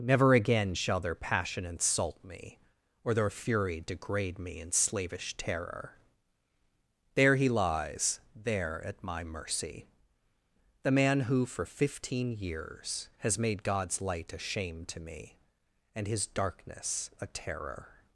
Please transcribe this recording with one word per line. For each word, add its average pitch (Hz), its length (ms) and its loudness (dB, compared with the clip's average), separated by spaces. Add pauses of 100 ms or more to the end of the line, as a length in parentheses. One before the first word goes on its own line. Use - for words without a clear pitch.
Never 131 320 8
again 110 400 6
shall 90 260 0
their 87 160 -2
passion 95 480 -2
insult 87 600 0
me, - 340 -16 (460)
or 120 100 2
their 107 160 4
fury 95 520 0
degrade 95 580 -4
me 87 200 -8
in 82 120 -8
slavish - 680 0
terror. - 580 -6 (1160)
There 135 220 8
he 135 140 4
lies; 82 680 0 (160)
there 101 480 -2
at 101 200 -8
my 85 200 -4
mercy, - 600 -6 (960)
the 135 100 2
man 135 380 4
who 127 160 4
for 87 220 -4
fifteen - 640 -2
years - 760 -6 (100)
has 107 180 0
made 110 240 0
God's 98 400 0
light 90 320 -4
a 87 60 -10
shame 82 460 -4
to - 140 -10
me, 82 380 -12 (560)
and 107 140 -4
His 107 180 0
darkness - 840 -4 (100)
a 104 60 -6
terror. - 760 -10 (140)